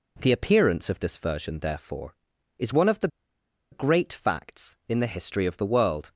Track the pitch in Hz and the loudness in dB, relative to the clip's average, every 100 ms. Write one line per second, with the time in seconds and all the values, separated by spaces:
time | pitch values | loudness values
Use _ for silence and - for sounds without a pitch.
0 | _ - 127 120 - 214 143 85 - 92 | _ -2 0 0 4 4 4 2 -2 -4
1 | 87 - 85 73 - 78 78 76 - 71 | -4 -4 -4 -4 -6 -6 -6 -6 -8 -10
2 | 67 _ _ _ _ _ - 139 196 208 | -10 _ _ _ _ _ 0 2 2 2
3 | 170 _ _ _ _ _ _ - 135 170 | -4 _ _ _ _ _ _ -4 2 2
4 | - - - 80 - - - - - 117 | 0 -4 -2 -2 -8 -12 -12 -14 -4 -2
5 | 120 92 - 101 90 - 101 120 104 76 | -2 -4 -4 0 0 -2 0 2 2 -2
6 | - | -8